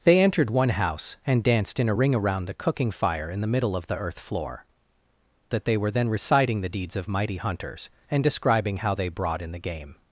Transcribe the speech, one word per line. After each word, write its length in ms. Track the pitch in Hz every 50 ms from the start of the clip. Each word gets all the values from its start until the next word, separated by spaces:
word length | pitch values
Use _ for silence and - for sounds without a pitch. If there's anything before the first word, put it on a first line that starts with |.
| _
They 160 | 170 175 185
entered 300 | 190 196 - - 143 104
one 200 | 110 127 131 123
house 480 | 87 101 98 85 78 - - - - _ _
and 160 | - 131 120 104
danced 360 | 127 120 110 98 - - -
in 80 | 120
a 60 | 113
ring 240 | 104 101 131 139 135
around 300 | 110 98 101 95 95 90
the 100 | 92 90
cooking 380 | - - 165 156 - 131 113
fire 360 | 98 - - 90 82 78 78 82
in 120 | 92 101
the 80 | 107 107
middle 260 | 117 127 123 107 92
of 140 | 90 82 -
the 80 | 90
earth 220 | 82 101 87 - -
floor; 460 | - - 110 87 76 64 62 - - _ _ _ _ _ _ _ _ _ _ _ _ _ _ _ _ _
that 140 | - 110 _
they 120 | - 113
were 140 | 107 101 104
then 180 | 101 120 120 117
reciting 520 | 110 101 - - 147 139 135 123 110 104
the 80 | 92 92
deeds 260 | 95 101 90 85 -
of 140 | 101 85 101
mighty 300 | 95 95 107 101 98 87
hunters 520 | - 98 90 - - 71 60 - - - _ _ _ _
and 140 | 147 139
describing 540 | 135 147 - - - 135 113 113 98 107 98
how 180 | 90 - 107 98
they 140 | 90 92 90
brought 340 | 85 95 92 85 82 82
in 80 | 87 82
the 80 | 85 87
game. 380 | - 90 82 78 71 71 73 _ _ _